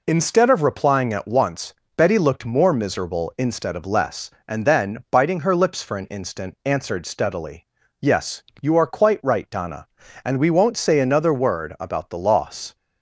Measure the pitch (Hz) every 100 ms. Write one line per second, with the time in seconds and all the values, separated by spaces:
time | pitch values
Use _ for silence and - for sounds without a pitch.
0 | - 165 - 226 240 240 143 - 143 135
1 | 123 104 - 123 101 85 - _ _ -
2 | 170 220 147 - 117 123 185 135 101 98
3 | 90 85 82 - 127 107 98 87 92 104
4 | 69 - - _ - 113 110 151 101 113
5 | _ 123 147 185 156 175 180 - - 101
6 | 92 101 92 - 95 - 139 139 - 95
7 | 78 - 104 90 78 73 _ _ _ _
8 | 139 101 - - _ _ 139 165 160 -
9 | 214 208 131 107 - 101 87 73 - _
10 | - - - 131 165 165 226 220 - 151
11 | 127 147 160 135 127 85 78 78 92 85
12 | - 87 95 101 69 - - _ _ _